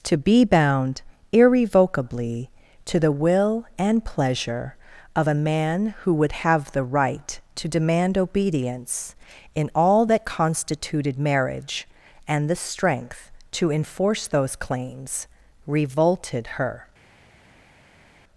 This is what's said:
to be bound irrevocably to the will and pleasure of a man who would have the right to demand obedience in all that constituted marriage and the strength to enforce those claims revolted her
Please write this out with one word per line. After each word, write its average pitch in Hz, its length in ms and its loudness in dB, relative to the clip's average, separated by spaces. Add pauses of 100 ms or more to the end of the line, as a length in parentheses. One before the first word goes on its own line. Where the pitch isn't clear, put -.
to - 140 0
be 220 280 6
bound 139 560 2 (300)
irrevocably 185 1160 2 (360)
to - 140 0
the 156 120 4
will 190 540 2 (120)
and 214 260 0
pleasure 127 720 -4 (400)
of 156 140 2
a 151 60 2
man 156 680 -2
who 185 120 0
would 151 180 2
have 165 400 0
the 135 120 -2
right 131 560 -2 (160)
to - 120 -8
demand 170 500 0
obedience 156 1000 -4 (400)
in 151 200 -2
all 196 300 4
that 220 180 2
constituted 151 960 -2
marriage 135 680 -2 (380)
and 147 220 -2
the 175 80 0
strength - 720 -4 (240)
to 170 200 0
enforce 185 540 -2
those 135 300 -2
claims 127 680 -8 (400)
revolted 147 800 0 (120)
her 123 300 -6 (1500)